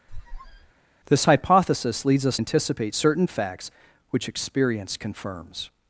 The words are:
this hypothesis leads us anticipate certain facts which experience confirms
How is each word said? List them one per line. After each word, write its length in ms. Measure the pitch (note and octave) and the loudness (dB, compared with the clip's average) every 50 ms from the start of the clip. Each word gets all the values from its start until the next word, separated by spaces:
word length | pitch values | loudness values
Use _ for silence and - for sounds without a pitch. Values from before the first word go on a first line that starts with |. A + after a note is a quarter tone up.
| _ _ - - - A#5+ A5+ - C6 - - - _ _ _ _ _ _ _ _ _ | _ _ -12 -12 -10 -10 -12 -12 -12 -18 -20 -20 _ _ _ _ _ _ _ _ _
this 180 | - D3 C3+ - | 2 2 4 6
hypothesis 800 | F3 D3+ C3 - - F3+ F#3+ F3 - C#3+ - - A#2+ A2 - - | 6 6 4 6 4 4 4 4 2 -2 -2 -2 -4 -6 -2 2
leads 200 | C#3 C3+ C#3 C3+ | 2 2 4 2
us 140 | C3+ A#2+ | 0 -2
anticipate 580 | - A#2 - - D#3 - - C#3 - A2+ G#2+ - | -2 -4 0 0 0 0 0 -4 -4 -4 -4 -4
certain 320 | - - D3+ D3+ D#3+ F#3 | 0 2 2 2 2 -2
facts 440 | - - - G#2 F#2 F#2 - - - _ _ _ _ _ _ _ _ | -2 -2 -4 -4 -4 -6 -12 -16 -18 _ _ _ _ _ _ _ _
which 180 | - B2+ - - | -4 -4 -4 -4
experience 680 | - - - - _ C3+ C3+ B2 A2+ G#2 G2 F#2 - | -8 -8 -10 -4 _ 0 2 2 0 -2 -6 -8 -10
confirms 760 | - - G#2+ G2 - - G#2 F#2 F2 E2+ - F#2 - - - _ _ _ | -8 -8 -8 -8 -6 -10 -10 -10 -10 -14 -14 -14 -14 -14 -14 _ _ _